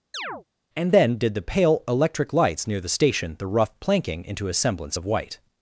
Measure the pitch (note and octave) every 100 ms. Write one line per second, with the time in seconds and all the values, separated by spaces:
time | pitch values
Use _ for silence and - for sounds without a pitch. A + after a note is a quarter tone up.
0 | _ - - - _ _ _ D3+ F3+ F#3+
1 | B2 A#2 A#2 G#2 - G3 E3+ D#3+ - B2
2 | D#3+ - C#3 D3+ B2+ D#2 - G2+ F2 -
3 | D3 - E2+ E2 G2 A2 A2 _ - G3
4 | - E2 - G2+ G2 F2+ B2+ F#2+ D2 F2
5 | F2+ G#2+ - - _ _